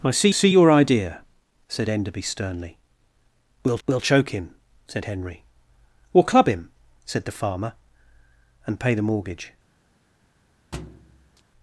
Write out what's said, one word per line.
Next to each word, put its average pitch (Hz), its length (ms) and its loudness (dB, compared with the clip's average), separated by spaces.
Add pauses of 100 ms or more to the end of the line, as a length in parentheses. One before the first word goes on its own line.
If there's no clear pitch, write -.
"I - 80 0
see - 180 2
see 196 180 2
your 180 220 8
idea," 131 520 2 (460)
said 110 200 -4
Enderby 101 340 -6
sternly. 87 540 -8 (880)
"We'll 120 240 0
we'll 127 140 0
choke 139 300 2
him," 87 260 -10 (320)
said - 180 -10
Henry. 90 380 -10 (720)
"Or - 120 6
club - 220 4
him," 87 240 -4 (340)
said - 200 -6
the 101 60 -8
farmer, 101 420 -6 (920)
"and 107 140 -6
pay 120 160 0
the 107 60 -2
mortgage." 104 520 -6 (2000)